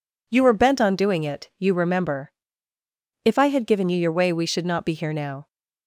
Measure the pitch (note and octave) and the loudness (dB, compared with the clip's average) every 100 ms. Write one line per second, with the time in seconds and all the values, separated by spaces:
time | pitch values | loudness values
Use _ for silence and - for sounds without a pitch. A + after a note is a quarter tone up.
0 | _ _ _ A#3 C4 G#3 B3 C4+ G#3 F#3 | _ _ _ 2 4 4 2 4 0 2
1 | G3 F3 D3+ C#3+ - _ F#3+ F3+ F3 F3+ | 0 0 -4 -8 -14 _ 0 0 0 0
2 | E3+ C#3 C#3+ _ _ _ _ _ _ _ | -2 -6 -8 _ _ _ _ _ _ _
3 | _ _ A3+ G#3+ C#4+ C#4 A3 G#3 F#3 F3+ | _ _ 0 2 2 0 0 0 2 0
4 | E3+ D#3+ F3+ E3 E3 - E3+ E3+ - D#3 | 0 0 0 0 -2 -4 -2 -4 -4 -4
5 | D#3 D#3 C#3+ C#3 - _ _ _ | -4 -6 -8 -10 -16 _ _ _